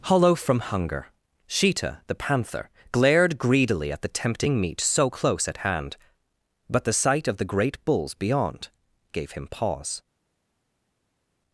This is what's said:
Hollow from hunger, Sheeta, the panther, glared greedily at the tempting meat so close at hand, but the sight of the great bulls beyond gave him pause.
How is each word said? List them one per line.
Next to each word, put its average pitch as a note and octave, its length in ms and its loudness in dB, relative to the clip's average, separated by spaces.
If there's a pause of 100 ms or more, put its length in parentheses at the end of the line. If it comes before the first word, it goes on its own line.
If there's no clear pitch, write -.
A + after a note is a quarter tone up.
Hollow F3+ 280 6
from B2+ 280 0
hunger, D#2+ 500 -4 (340)
Sheeta, - 600 0
the - 80 -4
panther, - 560 -4 (200)
glared D3+ 460 4
greedily A#2 540 2
at D2+ 100 -8
the - 60 -6
tempting B2 520 -2
meat F2+ 220 -4
so C3+ 300 2
close - 360 0
at D#2+ 100 -8
hand, D#2 380 -4 (720)
but B2 180 -2
the A2 80 0
sight C#3 340 0
of G#2+ 100 -4
the G2+ 80 -2
great G2+ 400 0
bulls F2+ 300 0
beyond A2 540 -2 (440)
gave D2+ 200 -8
him C#2 140 -10
pause. - 540 -6 (1500)